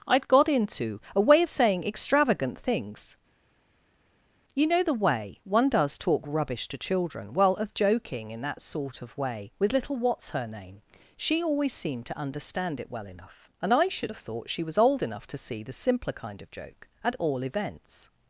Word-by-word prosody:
I'd 260 +1 +3
got 280 +4 +6
into 150 - 0
a 195 - +3
way 295 +10 +7
of 345 - -2
saying 210 - +3
extravagant 215 - +2
things; 105 - 0 1.4
you 295 +3 +2
know 345 +2 +3
the 315 -5 -1
way 125 - -1
one 225 +7 +3
does 155 - +4
talk - - -1
rubbish 145 -5 -3
to - - -9
children; 170 - -4
well, 195 0 +4
of 215 +1 -7
joking 200 - -1
in 115 +1 -11
that 145 0 -6
sort 140 -5 -4
of 120 +2 -15
way 120 -7 -6
with 205 +3 +1
little 270 +1 -1
What's 245 -1 -1
her 125 - -5
name. 105 -2 -15 0.3
She 320 +2 +1
always 290 -5 +1
seemed 125 -8 +2
to - - -5
understand 150 +3 -1
it - - -11
well 110 -4 -9
enough, 90 +1 -21
and 240 - +2
I 330 +8 +4
should 235 -12 -4
have 220 - -11
thought 115 0 -10
she 170 - -1
was 160 +4 -5
old 260 +5 +4
enough - - -6
to 140 - -6
see 110 -5 +2
the 130 - -11
simpler 250 - +3
kind - - -13
of - - -21
joke, - - -15 0.2
at 245 +1 -2
all 135 -6 -3
events. 205 +11 -5
185 Hz, 195 wpm, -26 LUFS, -, 1.4 s, way